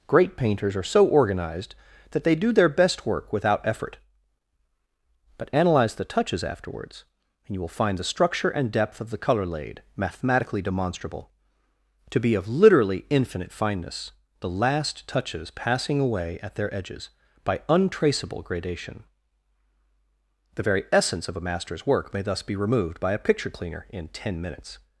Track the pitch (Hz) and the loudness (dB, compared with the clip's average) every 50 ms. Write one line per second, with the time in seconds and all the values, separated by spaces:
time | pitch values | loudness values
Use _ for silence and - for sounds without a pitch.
0 | _ - 131 160 185 - - - 131 107 104 98 104 101 98 98 92 - - 208 | _ 4 4 4 4 4 0 -2 0 0 0 2 0 -2 -2 -2 -6 2 6 6
1 | 202 151 - 147 131 98 98 90 87 82 82 85 117 - - - - - - - | 6 8 6 4 4 4 2 -2 -2 -4 -6 -8 -8 -10 -16 -20 -20 -20 -20 -20
2 | - - - 156 - 165 160 156 196 233 226 214 180 160 139 - 180 180 - - | -20 -6 -6 0 2 2 2 2 2 2 6 6 6 6 6 4 4 4 2 -2
3 | - 117 95 76 - - - 101 - 107 104 - - 107 113 - - - - - | -2 -2 -2 -2 -2 -4 -4 0 2 2 2 2 2 -2 -2 -2 -8 -10 -10 -18
4 | _ _ _ _ _ _ _ _ _ _ _ _ _ _ _ _ _ _ _ _ | _ _ _ _ _ _ _ _ _ _ _ _ _ _ _ _ _ _ _ _
5 | _ _ _ _ _ _ _ - - - - 143 175 180 160 139 117 110 - - | _ _ _ _ _ _ _ -12 -10 -2 0 2 4 6 6 6 4 2 0 -6
6 | 95 - - 233 226 - - 87 - 76 - - - - - - - - - - | -8 -2 -2 -2 0 0 -4 -4 -4 -6 -8 -8 -10 -12 -10 -10 -12 -12 -14 -20
7 | - _ _ _ _ _ _ _ _ - 101 92 87 82 - - 113 104 98 87 | -20 _ _ _ _ _ _ _ _ -8 -6 -6 -6 -6 -2 0 0 0 0 -2
8 | 90 - - - 175 175 - - - 185 - 147 135 110 107 113 107 - - - | -4 -6 0 0 0 0 2 -2 -2 -2 0 0 -2 0 2 0 0 0 -2 -12
9 | 113 113 110 - - - 127 104 95 87 82 76 69 55 - - _ _ _ - | -10 -10 -8 -4 0 2 2 2 2 -2 -4 -6 -8 -10 -12 -16 _ _ _ -4
10 | 98 90 - - - 127 127 131 123 - - 104 92 98 92 95 92 90 87 - | -4 -4 -4 -4 0 2 2 2 2 0 -4 -4 -2 -2 -2 0 -2 -2 -4 -6
11 | - 98 - - - _ _ _ _ _ _ _ _ _ _ _ _ _ _ _ | -10 -10 -10 -12 -14 _ _ _ _ _ _ _ _ _ _ _ _ _ _ _
12 | _ - - 117 113 117 110 95 90 107 113 147 208 220 196 139 107 98 95 92 | _ -4 -4 0 0 2 0 0 -2 -4 2 8 8 8 8 8 4 2 -2 -4
13 | - - 143 139 127 - - - 90 - - - 107 104 101 92 82 - - - | -2 2 2 2 2 0 -4 -8 -8 -8 -4 -2 -2 -2 -2 -4 -6 -8 -10 -12
14 | - - _ _ _ _ _ _ - 92 87 95 113 131 143 151 147 - - - | -14 -14 _ _ _ _ _ _ -8 -6 -2 0 0 0 0 0 -2 -4 -8 -10
15 | - - - 135 - - - 80 80 - _ - - 120 123 127 - - 147 143 | -16 -4 -4 -4 -4 -4 -10 -10 -12 -12 _ -6 -2 -2 -2 -2 -2 -2 0 0
16 | 139 123 113 92 85 85 85 - - 101 - - 104 101 - 101 92 - - - | 2 0 0 -2 -2 -4 -6 -8 -10 -10 -6 -4 -4 -4 -4 -6 -8 -8 -12 -14
17 | - - _ _ _ _ _ _ _ - 95 - - - 156 185 190 180 - - | -14 -18 _ _ _ _ _ _ _ -2 -2 -2 0 2 4 4 4 2 0 2
18 | 165 151 135 - - 92 - 101 98 - 90 87 - 90 87 - - - - - | 2 2 2 0 -6 -8 -10 -10 -6 -6 -6 -4 -4 -6 -6 -6 -8 -14 -14 -16
19 | - _ _ _ _ _ _ _ _ _ _ _ _ _ _ _ _ _ _ _ | -20 _ _ _ _ _ _ _ _ _ _ _ _ _ _ _ _ _ _ _
20 | _ _ _ _ _ _ _ _ _ _ _ - 98 107 98 98 - - - 202 | _ _ _ _ _ _ _ _ _ _ _ -4 -2 0 0 0 0 2 2 2
21 | 196 - - 85 - - 85 85 85 90 87 85 - - 85 - - 143 135 95 | 2 2 -4 -6 -6 -8 -8 -6 -4 -4 -4 -4 -6 -8 -10 -6 0 0 0 0
22 | - - - 98 98 107 95 - - - 104 98 101 104 127 120 90 82 85 - | 0 -4 -6 -4 -4 -2 -4 -4 -4 -6 -4 -2 0 0 2 2 0 -2 -4 -4
23 | - 92 101 110 - - 220 - - - - - 92 85 78 80 - - - 95 | -2 -2 -2 0 2 0 0 0 -2 -10 -10 -8 -10 -10 -10 -12 -12 -12 -10 -10
24 | 80 - - - - 110 92 82 87 90 71 - - - - - _ _ _ _ | -10 -10 -14 -8 -6 -4 -4 -4 -6 -8 -8 -10 -14 -18 -20 -20 _ _ _ _